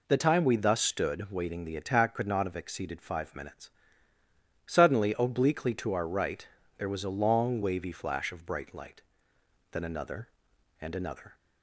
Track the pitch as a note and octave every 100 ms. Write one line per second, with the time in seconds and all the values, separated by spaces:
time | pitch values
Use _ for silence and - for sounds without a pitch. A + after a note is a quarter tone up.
0 | _ C#3 D#3+ F3 D3+ A2+ G#2 A2+ - -
1 | D#2+ E2+ G2 F#2+ F2 E2+ E2 D#2 - A#2+
2 | A2+ - G2+ G2 F#2+ E2+ - - F2 D#2+
3 | - E2 D#2 C#2+ C#2+ - - _ _ _
4 | _ _ _ _ _ _ - - E3+ B2
5 | G#2 G#2+ B2 B2 C3+ B2+ B2+ A2 A2+ F#2
6 | E2 F#2+ D#2+ F#2+ - _ _ - G2 G2
7 | G2 G2 G#2+ A2+ A#2+ A#2+ G2+ F#2 F2 D#2+
8 | D#2 C#2 - E2+ E2+ D#2+ C2+ - C#2 -
9 | _ _ _ _ _ _ _ E2+ E2+ D#2+
10 | C#2 D2 A#2 _ _ _ _ _ D#2+ F2+
11 | F2+ C2+ - _ _ _